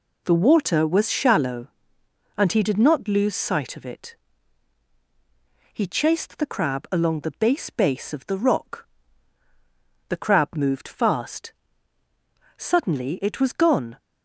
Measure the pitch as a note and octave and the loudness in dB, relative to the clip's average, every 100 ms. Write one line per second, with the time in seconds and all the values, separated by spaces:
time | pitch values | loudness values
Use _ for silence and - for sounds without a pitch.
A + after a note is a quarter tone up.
0 | _ _ - E3+ G#3 D#4+ - D#3+ D#3 F#3 | _ _ 0 2 6 4 4 0 2 0
1 | G#3+ - C4+ G3 B2+ A#2+ B2 _ _ _ | 0 0 2 2 0 -6 -12 _ _ _
2 | _ _ _ - F#3+ A3 G#3 G3+ B3+ D#4+ | _ _ _ -2 0 2 0 2 4 2
3 | - G3+ G#3 - - F3 B2+ - B2+ - | 0 0 0 -4 -4 -4 -4 -12 -12 -14
4 | - - _ _ _ _ _ _ _ _ | -18 -20 _ _ _ _ _ _ _ _
5 | _ _ _ _ _ _ _ - G3 - | _ _ _ _ _ _ _ -6 -4 0
6 | D#4 E4 - - D4+ - D3+ C3+ - F3 | 0 0 -4 -6 -6 -2 -2 -4 -2 0
7 | E3 D#3+ D#3 - A3 C#4 - - F3 C3 | 0 0 -6 0 0 0 -4 0 0 0
8 | - C#3 - F#3+ B3 C#3 - - _ _ | -6 -10 -6 -2 0 0 -2 -18 _ _
9 | _ _ _ _ _ _ _ _ _ _ | _ _ _ _ _ _ _ _ _ _
10 | _ E3+ - F#3+ D3 D#3 C#3 C3+ - - | _ -6 2 2 2 0 -2 -2 -8 -2
11 | A3+ C#3 A#2 - - _ _ _ _ _ | 0 0 -6 -14 -18 _ _ _ _ _
12 | _ _ _ _ _ _ - F4 - C#3 | _ _ _ _ _ _ 0 0 0 -2
13 | B2 E3 G#3 - C4+ - E4+ G3 A#2 A2+ | -2 -4 -4 -2 -2 2 2 2 -2 -14
14 | _ _ | _ _